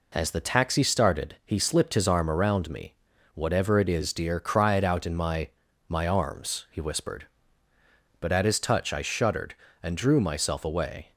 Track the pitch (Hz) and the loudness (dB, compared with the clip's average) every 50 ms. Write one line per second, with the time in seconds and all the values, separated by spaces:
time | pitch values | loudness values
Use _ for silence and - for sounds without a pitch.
0 | _ _ - 78 82 - - 82 - - - 123 127 - - 147 135 - - - | _ _ -4 -2 -2 -2 -4 -6 -6 2 2 2 2 2 2 0 2 2 2 4
1 | 117 98 82 71 71 - - _ _ - 110 98 - - - 170 - - - 113 | 4 4 4 2 -4 -8 -12 _ _ -4 -2 -2 0 2 2 2 2 2 0 0
2 | 92 95 90 87 82 80 78 85 98 104 101 95 82 80 73 50 50 - _ _ | 2 2 2 2 2 0 0 0 0 2 0 0 -2 -4 -8 -10 -12 -14 _ _
3 | _ _ _ _ _ _ _ - 78 80 85 92 95 104 104 104 98 92 87 80 | _ _ _ _ _ _ _ -6 -2 0 0 0 2 4 4 4 4 2 0 0
4 | 76 - - - 85 82 87 85 - - - 110 104 107 101 98 95 90 90 90 | -2 -4 -4 -4 -2 -2 -2 -4 -4 0 2 2 4 4 2 2 2 2 0 -2
5 | - 87 85 82 82 82 80 80 76 - _ _ _ _ _ _ _ _ 87 80 | -2 -4 -4 -2 -2 -2 -2 -4 -4 -6 _ _ _ _ _ _ _ _ -4 -2
6 | 85 85 95 98 78 71 - - - - - - - _ _ 80 73 78 - - | 0 2 0 0 0 -2 -6 -8 -8 -8 -8 -8 -10 _ _ -6 -6 -4 -4 -4
7 | - - 50 - - _ _ _ _ _ _ _ _ _ _ _ _ _ _ _ | -6 -8 -10 -10 -14 _ _ _ _ _ _ _ _ _ _ _ _ _ _ _
8 | _ _ _ _ - 82 90 92 95 110 104 - - - 120 - - - - 73 | _ _ _ _ -2 2 2 4 4 2 2 0 0 0 0 0 0 -4 -6 -4
9 | 73 - - - 123 107 87 80 82 - - _ - - _ _ - 85 87 82 | -4 -6 -2 2 2 2 2 -2 -8 -10 -16 _ -20 -20 _ _ -6 -6 -4 0
10 | 107 131 151 147 101 82 73 76 - - 76 69 - 80 80 87 78 67 - - | 2 4 4 4 4 2 0 -2 -2 -2 -2 -2 -4 -2 -2 -2 -2 -2 -6 -12
11 | - _ _ | -16 _ _